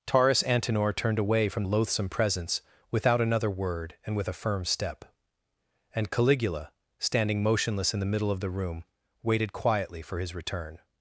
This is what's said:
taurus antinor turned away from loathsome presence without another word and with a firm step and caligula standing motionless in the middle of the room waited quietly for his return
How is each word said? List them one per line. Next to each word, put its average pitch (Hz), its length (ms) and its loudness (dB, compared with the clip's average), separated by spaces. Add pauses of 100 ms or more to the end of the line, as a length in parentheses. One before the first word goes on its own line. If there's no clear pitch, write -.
taurus 131 380 4
antinor 110 520 2
turned 110 240 0
away 107 300 2
from 104 180 -2
loathsome 104 420 0
presence 95 540 -2 (280)
without 120 300 2
another 113 300 2
word 90 440 -4 (100)
and 107 120 -4
with 101 120 -2
a - 40 -4
firm 98 320 -2
step - 400 -4 (920)
and 110 160 -2
caligula 117 640 0 (260)
standing 107 440 0
motionless 107 520 0
in 101 60 -2
the 95 60 -2
middle 104 240 0
of 95 100 -2
the 95 100 -2
room 90 340 -4 (380)
waited 110 300 0
quietly 95 500 -2
for 87 160 -6
his 87 160 -4
return 85 440 -8 (220)